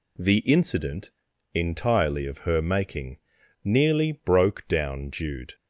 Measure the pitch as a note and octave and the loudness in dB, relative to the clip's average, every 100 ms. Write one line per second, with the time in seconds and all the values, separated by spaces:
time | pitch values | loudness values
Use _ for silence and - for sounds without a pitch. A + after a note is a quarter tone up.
0 | _ - F#2 G2+ - D#3 F3 E2+ C#2+ D#2+ | _ -4 4 4 4 2 2 -2 -4 -8
1 | - _ _ _ _ E2+ E2+ E2+ A#2+ A2+ | -12 _ _ _ _ -2 -2 -2 0 2
2 | D#2 D2 C#2 C#2 - E2 E2 G2 G2 D2+ | 2 -2 -6 -6 0 0 0 -2 -2 -8
3 | C2 - _ _ _ _ G2+ A#2+ D#3 D3+ | -10 -14 _ _ _ _ 0 2 4 2
4 | D#3 D3 - F2+ F#2+ - - E2 C#2+ C2+ | -2 -4 2 4 4 0 -4 -2 -2 -6
5 | C#2 - D#2+ C2+ B1+ - | -8 -6 -6 -6 -12 -18